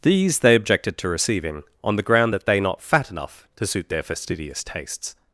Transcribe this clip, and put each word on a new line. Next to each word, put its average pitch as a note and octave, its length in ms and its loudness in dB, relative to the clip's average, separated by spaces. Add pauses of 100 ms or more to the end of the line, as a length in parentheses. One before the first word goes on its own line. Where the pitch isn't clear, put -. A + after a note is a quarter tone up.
These F#3+ 360 4
they A#2 160 6
objected G#2 420 0
to F#2+ 120 -4
receiving E2 520 -2 (220)
on G#2 120 2
the G2+ 80 -2
ground A#2 300 4
that G2 140 -4
they G2+ 120 4
not F#2+ 240 0
fat - 280 0
enough D2+ 360 -12 (100)
to G#2+ 100 -4
suit F#2+ 240 -4
their D#2+ 120 -2
fastidious D#2+ 600 -8
tastes. - 520 -12 (180)